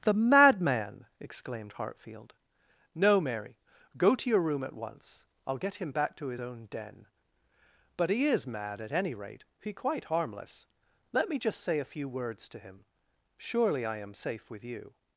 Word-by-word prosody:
'The 210 Hz, -, +5 dB
madman!' 210 Hz, -, +7 dB
exclaimed 110 Hz, -5 st, -10 dB
Hartfield. -, -, -11 dB, 0.6 s
'No, 200 Hz, +3 st, +6 dB
Mary; 120 Hz, -, -5 dB, 0.4 s
go 195 Hz, +8 st, +6 dB
to 255 Hz, -, -3 dB
your 210 Hz, -5 st, +5 dB
room 150 Hz, -5 st, -1 dB
at 130 Hz, -, -7 dB
once. -, -, -11 dB, 0.2 s
I'll 135 Hz, -1 st, -3 dB
get 195 Hz, 0 st, -4 dB
him 180 Hz, -6 st, -6 dB
back 150 Hz, +1 st, -1 dB
to 145 Hz, -, -8 dB
his 125 Hz, -1 st, -6 dB
own 120 Hz, -2 st, -10 dB
den.' -, -, -11 dB, 0.9 s
'But 175 Hz, +1 st, +1 dB
he 265 Hz, +8 st, +3 dB
is 270 Hz, -, +2 dB
mad 105 Hz, -3 st, -7 dB
at 110 Hz, +2 st, -10 dB
any 180 Hz, -4 st, -1 dB
rate, 100 Hz, +1 st, -13 dB
he 210 Hz, -1 st, -7 dB
quite 265 Hz, +8 st, -3 dB
harmless. 165 Hz, +1 st, -4 dB, 0.5 s
Let 420 Hz, -, +2 dB
me 285 Hz, -4 st, -2 dB
just 220 Hz, -2 st, -2 dB
say 165 Hz, -4 st, 0 dB
a 140 Hz, -, -4 dB
few 145 Hz, -1 st, -8 dB
words 125 Hz, -4 st, -6 dB
to -, -, -13 dB
him. 95 Hz, 0 st, -19 dB, 0.5 s
Surely 220 Hz, -, 0 dB
I 110 Hz, -1 st, -3 dB
am 100 Hz, -1 st, -11 dB
safe 110 Hz, +3 st, -7 dB
with 110 Hz, +1 st, -12 dB
you.' 120 Hz, 0 st, -11 dB
145 Hz, 180 wpm, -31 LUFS, -, 0.9 s, madman